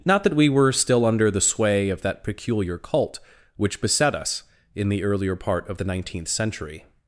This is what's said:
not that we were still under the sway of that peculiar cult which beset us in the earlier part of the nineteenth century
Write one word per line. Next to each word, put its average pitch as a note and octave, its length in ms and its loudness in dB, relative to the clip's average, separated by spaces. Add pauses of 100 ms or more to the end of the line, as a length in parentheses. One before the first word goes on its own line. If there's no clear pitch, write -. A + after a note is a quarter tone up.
not G3 200 2
that F3 120 2
we D3+ 140 6
were C3+ 220 6
still A#2+ 340 2
under A2 240 4
the G2 120 0
sway G2+ 480 2
of F#2 120 -4
that - 220 -6
peculiar G2+ 540 -4
cult - 420 -2 (360)
which G2+ 260 -2
beset C3 340 0
us - 280 -6 (300)
in G2+ 160 -2
the G2+ 140 -2
earlier G2 320 -2
part F2+ 340 -4
of F#2+ 100 -10
the G2+ 60 -6
nineteenth F#2 460 -6
century E2 560 -6 (220)